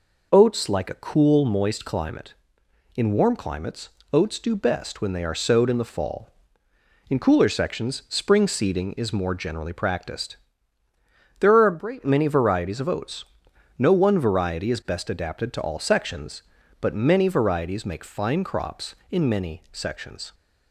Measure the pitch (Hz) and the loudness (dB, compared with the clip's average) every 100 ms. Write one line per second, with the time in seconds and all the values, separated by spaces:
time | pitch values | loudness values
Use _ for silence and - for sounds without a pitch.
0 | _ _ _ 190 226 - - 95 - - | _ _ _ 6 6 4 -4 -4 -4 -12
1 | - 151 147 147 135 101 101 110 - 98 | -4 2 4 4 4 2 0 -2 -6 -6
2 | 76 - - _ _ _ _ _ _ - | -6 -8 -16 _ _ _ _ _ _ -2
3 | 113 104 214 240 - 73 78 - - _ | 0 2 2 0 -6 -8 -8 -10 -20 _
4 | _ 147 214 - 233 214 240 - - - | _ 0 0 -2 -4 0 0 -2 -6 -6
5 | 101 90 85 80 - 117 123 120 113 - | -4 -4 -4 -4 2 4 4 0 -4 -6
6 | 73 - - _ _ _ _ _ _ _ | -6 -8 -14 _ _ _ _ _ _ _
7 | _ 131 - 294 123 - 85 - 117 - | _ 0 4 6 4 2 -4 -4 -6 -8
8 | _ - - 208 202 - 98 90 95 - | _ -8 2 4 4 0 -2 -2 -4 -6
9 | 117 104 92 92 90 80 80 85 98 90 | -4 -2 -2 -4 -6 -8 -8 -4 -4 -4
10 | - - - - _ _ _ _ _ _ | -8 -12 -12 -14 _ _ _ _ _ _
11 | _ _ _ _ 196 220 214 165 - 269 | _ _ _ _ 4 6 6 2 -10 -6
12 | 139 139 156 143 113 90 90 113 139 - | 0 2 4 2 4 2 -2 -4 -4 -4
13 | - - - _ _ _ _ - 135 190 | -6 -16 -16 _ _ _ _ 0 4 6
14 | 196 196 117 92 87 82 107 117 - 87 | 6 4 2 2 0 -4 -4 -4 -4 -6
15 | - 90 80 - 113 - - 78 - 208 | -6 -6 -6 -6 -8 -6 -8 -8 0 0
16 | - - 73 - _ _ _ _ 110 - | 0 -12 -12 -16 _ _ _ _ -4 0
17 | 131 190 190 175 107 87 85 101 104 80 | 2 2 2 2 0 0 -4 -6 -8 -10
18 | - - 104 160 190 - - - - - | -12 -6 -2 -2 -4 -6 -6 -10 -16 -18
19 | _ 185 143 101 87 80 _ - 90 - | _ -2 0 0 -4 -10 _ -10 -10 -10
20 | - - - _ _ _ _ | -16 -16 -18 _ _ _ _